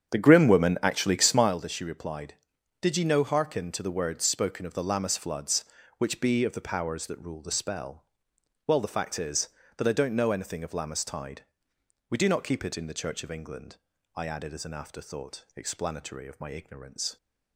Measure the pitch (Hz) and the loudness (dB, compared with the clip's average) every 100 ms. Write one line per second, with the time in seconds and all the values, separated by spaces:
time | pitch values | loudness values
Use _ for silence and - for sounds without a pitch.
0 | _ 113 135 170 143 92 87 90 95 - | _ 6 10 12 12 8 6 4 0 0
1 | 98 90 - 127 110 87 85 - 87 78 | 0 4 4 6 4 2 -6 -8 -8 -8
2 | 82 76 73 _ _ _ _ _ 180 160 | -8 -8 -10 _ _ _ _ _ -2 0
3 | 165 147 143 151 151 - 87 - 95 90 | 2 2 2 0 0 -6 -6 -6 -4 -2
4 | 87 82 - - 98 - 90 92 90 98 | -2 0 -2 0 -2 -2 -8 -4 -2 -2
5 | 95 - 85 73 73 - - - - _ | -2 -4 -4 -6 -2 -4 -4 -20 -20 _
6 | 120 - 127 120 120 - - 92 85 80 | -4 0 0 2 0 -4 -6 -4 -4 -6
7 | - - 85 80 80 - - 95 65 73 | -8 -10 -10 -12 -6 -6 -4 -8 -10 -14
8 | _ _ _ _ _ _ - 151 104 107 | _ _ _ _ _ _ 0 0 0 -4
9 | - - 78 73 - _ _ - 117 113 | -4 -6 -4 -4 -6 _ _ -2 0 2
10 | 135 113 117 98 92 87 80 85 78 76 | 0 2 0 0 -4 -8 -6 -6 -6 -6
11 | - 82 67 - _ _ _ _ _ _ | -6 -8 -10 -14 _ _ _ _ _ _
12 | _ - 196 170 - 135 92 - 80 78 | _ 0 2 0 -2 -4 -4 -6 -8 -6
13 | 82 - 76 80 76 65 67 - _ _ | -6 -6 -10 -12 -10 -14 -14 -20 _ _
14 | _ 82 82 76 78 76 80 78 73 - | _ -8 -6 -6 -8 -10 -10 -10 -12 -16
15 | - 73 67 - _ - - - 85 76 | -12 -12 -12 -16 _ -12 -12 -6 -6 -8
16 | - 67 67 - 76 80 - 69 67 67 | -12 -14 -14 -14 -12 -12 -14 -18 -18 -10
17 | - - _ _ _ | -10 -10 _ _ _